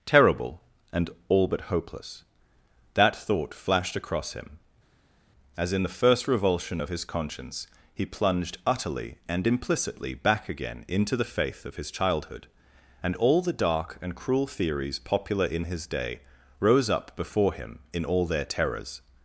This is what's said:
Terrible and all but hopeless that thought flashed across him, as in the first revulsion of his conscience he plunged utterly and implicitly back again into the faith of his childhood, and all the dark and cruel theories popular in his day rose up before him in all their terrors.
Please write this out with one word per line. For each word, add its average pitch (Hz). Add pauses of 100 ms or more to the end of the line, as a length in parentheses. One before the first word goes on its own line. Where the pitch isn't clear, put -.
Terrible 71 (300)
and 85 (200)
all 95
but 80
hopeless - (720)
that 104
thought 87
flashed 92
across -
him, - (960)
as 87
in 95
the 90
first 123
revulsion 95
of 73
his 85
conscience 73 (260)
he 98
plunged 92 (100)
utterly 67 (100)
and 87
implicitly 120
back 98
again 60
into 104
the 120
faith -
of -
his 78
childhood, 87 (560)
and 90
all 139
the 175
dark 85
and 90
cruel 135
theories 71
popular 98
in 82
his 87
day 62 (380)
rose 113
up -
before 95
him 57 (120)
in 85
all 90
their 80
terrors. 58 (240)